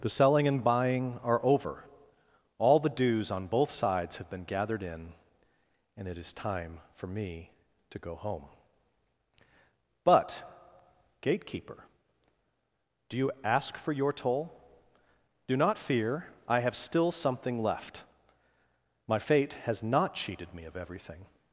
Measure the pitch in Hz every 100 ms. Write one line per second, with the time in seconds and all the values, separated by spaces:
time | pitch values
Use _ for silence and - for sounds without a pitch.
0 | 113 - 135 151 143 139 117 120 127 127
1 | 127 120 120 117 127 139 80 - - -
2 | - _ _ _ _ _ 113 151 151 127
3 | 127 110 101 95 92 117 143 - 104 90
4 | 87 - - 95 87 98 107 110 92 82
5 | 82 82 _ _ _ _ _ _ _ -
6 | 98 87 82 - 110 95 82 82 - -
7 | 92 98 98 82 85 _ _ _ _ -
8 | 85 82 107 85 71 - _ _ _ _
9 | _ _ _ _ _ _ _ _ _ _
10 | - 175 - - - - - - _ _
11 | _ _ 127 196 - 90 - - - _
12 | _ _ _ _ _ _ _ _ _ _
13 | _ 120 135 - 107 127 - - - 143
14 | 139 - 127 131 170 - - - _ _
15 | _ _ _ _ - 131 175 214 - 123
16 | 110 147 - - - 120 120 - - 165
17 | 170 - 139 123 131 120 110 87 - -
18 | - _ _ _ _ _ _ _ _ _
19 | - 107 - 147 139 - - 107 110 135
20 | 190 - - 92 87 87 80 90 87 87
21 | - 82 98 _ _